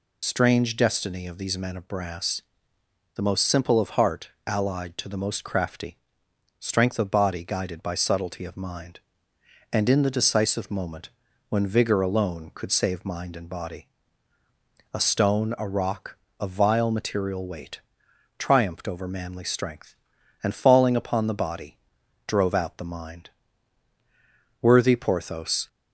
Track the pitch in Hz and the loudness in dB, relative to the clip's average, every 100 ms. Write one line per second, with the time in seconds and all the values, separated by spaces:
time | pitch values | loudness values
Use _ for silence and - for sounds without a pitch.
0 | _ _ - - 123 123 120 113 117 - | _ _ -8 2 4 6 2 2 0 2
1 | 101 90 90 87 98 92 92 92 87 95 | -6 -6 -8 -8 -6 -4 -6 -8 -8 -8
2 | 87 85 - - _ _ _ _ _ _ | -6 -6 -6 -6 _ _ _ _ _ _
3 | _ - 101 98 - 139 127 113 104 - | _ -2 0 0 2 0 4 2 2 2
4 | 107 82 - _ - 101 101 90 90 - | 2 0 -14 _ -4 -2 -2 -4 -8 -10
5 | 101 98 98 - - 98 90 - 85 _ | -8 -4 -4 -4 -2 -2 -2 -6 -14 _
6 | _ _ _ _ _ _ - - 123 - | _ _ _ _ _ _ -2 2 2 0
7 | 101 107 101 87 85 95 92 82 87 87 | 0 2 2 -2 -6 -6 -6 -8 -6 -4
8 | - 95 92 - 87 87 92 87 85 - | 0 0 -2 -8 -10 -8 -10 -10 -14 -20
9 | _ _ _ _ _ _ _ 113 104 139 | _ _ _ _ _ _ _ 0 4 4
10 | 139 131 - 110 107 - - 98 87 78 | 4 2 2 2 2 -2 -4 -6 -4 -10
11 | - _ _ _ _ 104 101 110 117 101 | -16 _ _ _ _ -2 2 2 4 2
12 | 95 107 98 85 80 - 92 - 95 90 | 2 0 0 -4 -12 -12 -4 -2 0 -2
13 | 98 87 90 85 85 87 82 82 _ _ | -6 -8 -10 -10 -10 -8 -8 -10 _ _
14 | _ _ _ _ _ _ _ _ _ - | _ _ _ _ _ _ _ _ _ -4
15 | - - 101 104 110 117 104 98 92 98 | -2 2 4 4 -2 -4 -4 -2 -2 -4
16 | - - _ _ 98 92 104 113 117 110 | -12 -20 _ _ -8 2 4 4 2 -2
17 | - 104 98 95 92 82 69 - _ _ | -2 -4 -2 -4 -6 -10 -12 -16 _ _
18 | _ _ _ _ - 135 101 85 - 90 | _ _ _ _ 2 4 4 -4 -8 -6
19 | 92 95 90 90 87 - 90 76 - _ | -6 -6 -8 -8 -8 -8 -8 -10 -20 _
20 | _ _ _ _ 101 - 131 127 127 120 | _ _ _ _ -6 4 8 8 6 2
21 | - 117 110 104 85 80 76 _ _ _ | 0 -2 -2 -2 -4 -4 -12 _ _ _
22 | _ _ - 104 92 95 85 - 85 85 | _ _ -2 2 2 2 -2 -8 -10 -8
23 | 80 85 - _ _ _ _ _ _ _ | -10 -14 -20 _ _ _ _ _ _ _
24 | _ _ _ _ _ _ 117 123 120 120 | _ _ _ _ _ _ 8 8 8 2
25 | - 90 - 82 80 - - _ _ | 2 -2 -2 -8 -6 -6 -8 _ _